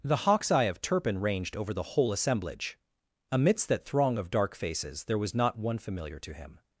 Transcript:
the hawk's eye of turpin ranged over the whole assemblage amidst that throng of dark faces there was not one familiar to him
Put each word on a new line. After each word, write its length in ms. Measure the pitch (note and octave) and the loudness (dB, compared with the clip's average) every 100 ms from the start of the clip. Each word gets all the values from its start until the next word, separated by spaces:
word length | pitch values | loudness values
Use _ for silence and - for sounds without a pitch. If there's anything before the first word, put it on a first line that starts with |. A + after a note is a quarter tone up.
the 140 | C#3 D3 | 0 2
hawk's 320 | - G#3+ - | 4 2 4
eye 140 | D#3+ | 4
of 180 | A2 - | 4 0
turpin 380 | - F#3 B2 G2 | 0 0 2 0
ranged 360 | G2+ F#2+ F2+ | 0 0 -4
over 200 | G#2 G2+ | -4 -4
the 80 | F#2+ | -4
whole 280 | E2+ - A#2+ | 0 2 2
assemblage 680 | G2+ - A#2 E2+ - - - _ _ _ _ _ | 2 0 0 -2 -8 -10 -10 _ _ _ _ _
amidst 360 | C3 D3 A3 - | 2 4 4 0
that 180 | A#2 | -2
throng 320 | - C#3+ C#3 A2+ | 0 0 2 0
of 140 | F2 | 0
dark 240 | A2+ G2+ | 0 0
faces 480 | - E2+ D#2+ C#2+ C#2+ | -2 -6 -4 -8 -10
there 140 | - G#2+ | -2 -2
was 180 | G#2 | 0
not 240 | A#2+ A#2+ A2+ | 2 0 0
one 180 | A2 A#2 | -4 -4
familiar 420 | - F#2 D#2 D2+ | -6 -6 -6 -8
to 140 | - | -12
him 260 | D#2+ D2+ - _ _ | -12 -14 -18 _ _